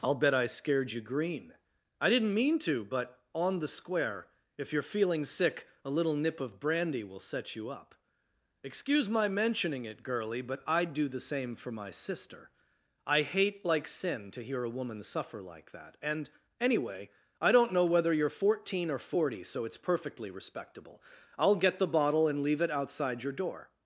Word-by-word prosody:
"I'll 140 - +3
bet 140 0 +4
I 130 -2 +3
scared 135 0 +2
you 120 - -5
green. 150 +7 -4 0.5
I 165 - +4
didn't 220 -3 +4
mean 270 +10 +4
to, 120 - 0
but, 125 +3 -5
on 180 +3 0
the 155 - -3
square, 130 - -2 0.3
if - - -7
you're 150 - +2
feeling 175 -1 +1
sick, 170 +4 +1 0.2
a 135 - -5
little 160 +1 +1
nip 160 +2 -1
of 120 -8 -7
brandy 160 -4 0
will 95 -1 -13
set - - -5
you - - -7
up. - - -12 0.7
Excuse 280 - +1
my 220 0 +2
mentioning 200 - +1
it, 110 -1 -12
girlie, 120 -1 -3
but 130 +2 -7
I'd 165 -1 +1
do 150 -1 +1
the 130 -1 -6
same 130 -3 -2
for 125 - -10
my 105 -3 -8
sister. 80 - -5 0.6
I 150 +1 +5
hate 195 +6 +1
like 160 -3 +1
sin 115 - 0
to 120 - -8
hear 125 +1 -4
a 120 - -3
woman 115 -3 -7
suffer 110 +1 -4
like 85 -4 -16
that, - - -17
and, 150 -1 -3 0.3
anyway, 245 +1 0 0.3
I - - +5
don't 240 -4 +6
know 180 -1 +5
whether 170 -1 +4
you're 150 -1 +3
fourteen 200 -3 0
or 135 -4 -2
forty, 140 - -1
so 115 - -3
it's 115 - -6
perfectly 180 -2 -3
respectable. - - -12 0.3
I'll 205 - +6
get 185 -1 +3
the 190 - +2
bottle 155 -1 +4
and 145 -1 -1
leave 150 +2 +1
it 170 - +2
outside 140 -3 -2
your 140 0 -3
door." 180 +5 -6
150 Hz, 190 wpm, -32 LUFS, 125-175 Hz, 0.7 s, don't